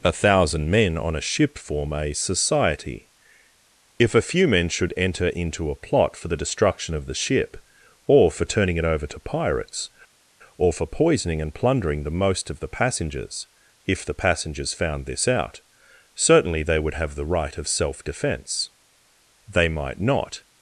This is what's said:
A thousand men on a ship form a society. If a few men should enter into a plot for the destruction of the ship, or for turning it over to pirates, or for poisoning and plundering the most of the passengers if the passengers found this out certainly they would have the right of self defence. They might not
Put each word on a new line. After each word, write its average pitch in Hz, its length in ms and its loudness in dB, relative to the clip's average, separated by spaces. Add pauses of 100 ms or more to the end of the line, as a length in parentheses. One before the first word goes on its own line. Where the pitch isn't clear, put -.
A 90 80 4
thousand 82 600 4
men 95 260 2
on 80 180 -2
a 73 60 -4
ship - 380 -2
form 73 340 -4
a 73 220 -4
society. 87 960 -2 (880)
If 117 160 4
a 110 80 6
few 180 260 2
men 87 220 2
should - 260 -2
enter 90 340 0
into 82 420 -4
a 67 40 -4
plot - 400 0
for - 120 -12
the 82 80 0
destruction - 580 -2
of 71 140 -6
the 67 80 -8
ship, - 420 -2 (480)
or 123 240 8
for - 160 -2
turning 90 320 0
it 82 80 0
over 76 220 0
to - 100 -12
pirates, 87 720 -4 (680)
or 87 160 4
for - 140 -2
poisoning 110 560 0
and 78 100 -4
plundering 90 500 0
the 76 80 -4
most 92 380 0
of 78 120 -10
the 78 80 -8
passengers 78 760 -4 (380)
if 95 200 -2
the 82 100 -4
passengers 76 580 -2
found 71 340 -4
this 64 200 -4
out 104 340 -2 (540)
certainly 85 480 4
they 80 160 2
would 78 160 0
have 76 220 -4
the 73 100 -4
right 80 300 -2
of 76 100 -8
self - 380 -2
defence. - 680 -4 (800)
They 87 180 4
might 76 320 -4
not 117 440 -2 (200)